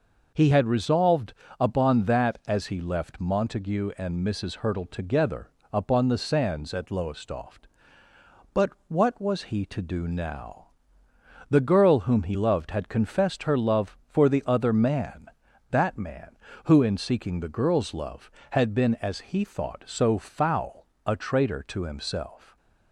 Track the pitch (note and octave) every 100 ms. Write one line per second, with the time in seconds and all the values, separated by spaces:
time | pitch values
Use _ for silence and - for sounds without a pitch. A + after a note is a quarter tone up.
0 | _ _ _ - D3+ C#3+ A2+ A#2 - D#3+
1 | F3+ E3 A2 _ - - B2 C3+ C3 B2
2 | G2+ A#2+ A#2+ - - G#2 - F#2 F2 F2
3 | D#2+ - F2+ G2 A2+ A2+ G2 G2+ G2+ -
4 | F#2 F2 F#2+ G2+ F#2 - A2+ F#2+ F2 -
5 | F#2 C3+ D3 B1 - _ _ G#2 - B2
6 | B2+ A#2 - D#3 A2+ D#2 D2+ F#2 F2 F#2+
7 | E2 D2 - C2+ - - - _ _ -
8 | _ _ - _ _ - G3 - _ D#3+
9 | A#3+ - G3+ F#3+ - G#2+ G2 - E2+ F2
10 | E2+ F2 E2 C#2+ A1+ - _ _ _ _
11 | _ _ _ - - C#3+ C3 F#3 G3 C#3
12 | G#2+ A#2+ F2 G2 A2 F#2 D#2+ G#2+ - A#2
13 | A2 - F#3+ - - C#3 A2 A2 G2+ -
14 | _ - C#3+ C3+ B2 B2 A#2+ A2 A#2+ D3
15 | F#2+ - - _ _ _ _ B2+ F3+ -
16 | F2 C2 - _ - - - D3+ A#2 G2
17 | - A#2+ G2+ F2 E2 D#2 D3 E3+ G2 F2+
18 | C#2+ - - - - C#3 A#2 G#2 B2 A2+
19 | G2+ - - F#3+ G#3 - C2+ - - -
20 | A#2 A2 - - D#3 C3 - - _ _
21 | - - - C3 C3+ C#2 - G2+ E2+ C#2+
22 | - F2 C#2 - - _ _ _ _